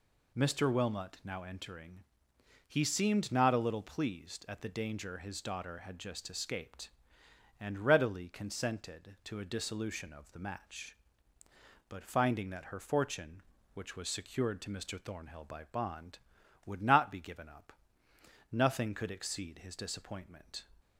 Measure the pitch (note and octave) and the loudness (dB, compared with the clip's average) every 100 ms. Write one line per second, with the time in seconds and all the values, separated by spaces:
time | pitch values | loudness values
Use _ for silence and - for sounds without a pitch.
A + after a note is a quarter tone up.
0 | _ _ _ A2+ C#3 - C#3+ B2 A#2+ G#2 | _ _ _ 2 2 6 4 6 4 2
1 | F#2 - G2 F#2 F2+ F#2 - E2+ E2 F#2 | -6 -10 -6 -6 -6 -8 -10 -10 -12 -16
2 | - _ _ _ _ - _ D3 D3 - | -20 _ _ _ _ -20 _ 0 2 4
3 | G#3 G#3 - B2+ B2+ B2 A#2 A2 - - | 4 4 4 8 8 8 4 0 -4 0
4 | C#3+ E2+ D#2 - - G2+ A2 G2+ A2 G#2+ | 0 -2 -10 -12 -10 -8 -6 -2 -2 -2
5 | F#2+ F2+ G2 F#2 - F#2 F2 F2 F#2+ F2+ | -6 -8 -8 -6 -4 -4 -4 -10 -10 -10
6 | G2+ - - F2+ - G#2+ - - - _ | -10 -10 -8 -6 -4 -4 -6 -14 -16 _
7 | _ - - - - _ G#2 G2+ A2 D#3 | _ -20 -20 -20 -20 _ -6 0 6 8
8 | B2 F#2 F2+ - G#2 - A#2+ A2 - E2 | 6 0 -8 -8 -6 -2 -2 -2 -8 -14
9 | G2+ G2+ - G#2+ F#2+ A2+ - A2 A2 - | -16 -16 -8 -8 -4 -4 -2 -2 -2 -4
10 | E2 D2 C#2+ E2+ F#2+ F#2 - - - - | -8 -14 -14 -8 -6 -6 -10 -12 -12 -16
11 | _ _ _ _ - - - - _ G2 | _ _ _ _ -20 -20 -20 -20 _ -12
12 | - B2+ B2 A2 F#2+ F2+ - F#2+ - D3 | 2 6 6 4 -2 -6 -8 -10 2 2
13 | C3+ - D#2 E2+ - _ _ - F#2+ F#2+ | 2 -4 -8 -14 -20 _ _ -10 -10 -8
14 | F2 - - - A#2+ G2 - G2 - F#2 | -4 -6 -4 0 2 0 -6 -6 -6 -8
15 | - F2+ E2 E2+ D2 D#2 D#2 A#2 A2 D#2+ | -8 -10 -10 -12 -10 -12 -4 -2 -2 -4
16 | F2 - _ - - _ - G2 A2 C#3+ | -12 -18 _ -20 -20 _ -8 -2 8 8
17 | A#2 G2 F2 E2+ D#2 D2 - - _ _ | 6 -6 -10 -12 -14 -16 -20 -20 _ _
18 | _ - - - _ A2+ C3 - A2 G2 | _ -20 -20 -20 _ 4 6 6 -2 -2
19 | A2 F#2+ - - F2 D#2 F#2+ - G2 - | -4 -4 -6 -4 -6 -10 -12 -8 -6 -8
20 | - G2 F2+ D#2+ - - - - _ | -8 -10 -10 -18 -12 -12 -12 -20 _